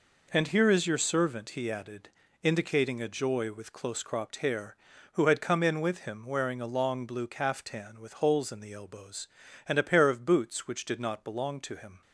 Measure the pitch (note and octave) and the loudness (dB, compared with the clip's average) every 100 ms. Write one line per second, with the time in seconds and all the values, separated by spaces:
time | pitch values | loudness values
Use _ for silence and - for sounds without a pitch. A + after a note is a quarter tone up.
0 | _ _ _ D#3 D#3 G3 A3 F#3 E3+ D3 | _ _ _ 0 2 4 6 6 4 0
1 | - E3 E3+ A#2+ G#2+ - A#2+ G#2+ G2 G#2 | 2 2 0 -2 -10 -6 -4 -6 -8 -16
2 | - _ _ _ D#3+ E3 E3 D3 C3 A#2+ | -18 _ _ _ 2 2 2 2 2 0
3 | A2+ - C3+ B2+ A2 G#2+ A2 - B2 A2+ | -6 -2 0 0 -2 -6 -14 -8 -6 -6
4 | - A#2 A2 - C#3+ A2 G#2 - _ - | -4 -6 -6 -4 -2 -2 -6 -18 _ -20
5 | - - D3+ D3+ - E3+ E3+ D#3 E3 F3 | -8 2 4 4 2 2 2 2 -2 -2
6 | - G#2+ A#2 C#3 B2+ B2+ A#2 B2+ C3 B2+ | -8 -10 -4 -2 -2 -4 -4 0 0 -2
7 | A#2+ B2 A#2+ - C#3 C3+ - A2+ G#2 A2 | -6 -6 -8 -2 -2 -2 -10 -12 -14 -18
8 | A2 - D3+ D3+ B2+ A2 G#2 G#2 G2+ G2+ | -18 0 2 2 0 -10 -12 -12 -12 -16
9 | G2 - - _ - - - C#3+ C#3+ F3 | -14 -14 -16 _ -20 -16 0 0 6 6
10 | C#3+ A#2+ A#2+ F3 A2+ - - A#2 - A2+ | 6 4 2 2 2 -8 -6 -8 -4 -4
11 | A#2 G#2+ - A2 C#3 C#3+ - A2 G#2+ F#2 | -4 -6 -8 -6 -6 -6 -12 -12 -14 -20
12 | _ | _